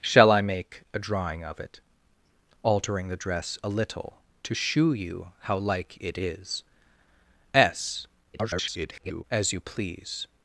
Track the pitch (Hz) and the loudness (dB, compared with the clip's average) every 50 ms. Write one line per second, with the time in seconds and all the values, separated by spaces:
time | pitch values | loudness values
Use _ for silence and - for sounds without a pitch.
0 | - - - 131 110 107 107 101 101 101 95 92 87 _ - - _ _ - 110 | -6 6 8 10 10 10 8 6 4 0 -2 -4 -6 _ -16 -20 _ _ -8 -8
1 | 101 98 107 95 92 85 80 82 82 76 78 - - - - - _ _ _ _ | -4 -2 -2 -2 -2 -4 -6 -6 -8 -10 -10 -10 -12 -14 -14 -20 _ _ _ _
2 | _ _ _ _ _ _ _ _ _ _ _ _ - 110 104 101 - - 101 95 | _ _ _ _ _ _ _ _ _ _ _ _ 2 2 2 2 0 -2 -4 -4
3 | 92 92 92 90 - 95 90 85 - - - - - 101 101 107 110 - - - | -4 -6 -8 -6 -4 -4 -4 -4 -4 -6 -10 -6 -6 -4 -2 -2 -2 -2 -4 -10
4 | - - - _ _ _ _ _ - - 117 - - - - 151 160 165 143 104 | -10 -12 -14 _ _ _ _ _ -8 -6 -4 -4 -2 0 2 4 4 4 2 0
5 | 92 85 87 90 87 87 _ _ - - 101 95 101 101 95 92 92 _ - - | -4 -6 -8 -10 -10 -14 _ _ -4 -2 -2 0 2 0 0 0 -2 _ -14 -8
6 | - 87 85 90 92 87 80 92 92 - - - _ _ _ _ _ _ _ _ | -8 -6 -4 -4 -4 -4 -6 -8 -10 -10 -10 -10 _ _ _ _ _ _ _ _
7 | _ _ _ _ _ _ _ _ _ _ - 139 120 85 - - - - - - | _ _ _ _ _ _ _ _ _ _ 6 6 6 6 2 -6 -8 -8 -8 -8
8 | - _ _ _ _ _ - - 113 110 - - - - - - 80 - - - | -12 _ _ _ _ _ -6 -4 -4 -2 -2 -2 -2 -4 -4 -4 -6 -6 -8 -10
9 | _ - 82 82 - _ 120 107 101 - - 113 - - - - 104 90 - - | _ -8 -8 -8 -6 _ 0 0 0 0 -2 -4 -6 -6 -6 -6 -6 -6 -8 -10
10 | - - - - - _ _ _ | -12 -10 -10 -10 -10 _ _ _